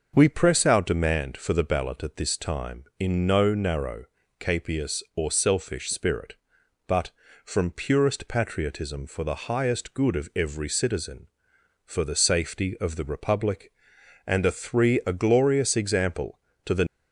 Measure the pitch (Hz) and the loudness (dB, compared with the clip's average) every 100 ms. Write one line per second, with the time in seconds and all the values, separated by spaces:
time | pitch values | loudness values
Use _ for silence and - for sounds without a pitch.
0 | _ 139 151 - 170 165 156 110 90 85 | _ 6 6 6 4 4 4 4 4 2
1 | 82 80 67 - - 85 80 73 65 62 | 2 2 -2 -8 0 0 2 -2 -2 -8
2 | 78 - 80 - - 73 62 60 - _ | -10 -6 -6 -4 -4 -6 -6 -12 -20 _
3 | 92 90 90 98 104 104 95 78 67 57 | -2 0 2 4 4 2 0 -2 -4 -8
4 | 58 _ _ _ - 87 - 78 71 - | -16 _ _ _ -2 -2 -2 -4 -4 -8
5 | - - 76 - 107 95 - 65 - - | -6 -4 -2 0 2 0 -2 -10 -8 -4
6 | 92 71 - - _ _ _ _ - 90 | -2 -2 -8 -20 _ _ _ _ -2 -2
7 | 82 _ - - - 104 87 - - 139 | -2 _ -20 -20 -4 -2 -2 -4 0 2
8 | 139 - - 117 110 - 76 - 71 71 | 2 0 -6 -4 -4 -4 -6 -6 -8 -8
9 | 67 - 76 71 - 120 131 120 - - | -10 -6 -6 -6 -6 -2 -2 -2 -6 -2
10 | 135 82 71 90 80 73 76 - 123 98 | 0 0 -4 -4 -4 -4 -4 -2 -2 -2
11 | - 69 78 _ _ _ _ _ _ - | -6 -14 -20 _ _ _ _ _ _ -4
12 | 73 73 - 87 80 - 95 - 90 80 | -2 0 2 2 0 -2 -4 -2 -4 -4
13 | 73 73 - 107 107 98 - _ _ _ | -6 -6 -2 0 0 -4 -10 _ _ _
14 | - - - 95 90 - - 120 120 120 | -20 -18 -2 2 2 -2 -2 2 4 2
15 | - 90 110 123 139 139 123 117 101 101 | 0 0 4 6 6 2 2 0 0 0
16 | 92 - 60 - _ _ - 92 87 _ | 0 -2 -8 -10 _ _ -2 0 0 _
17 | _ | _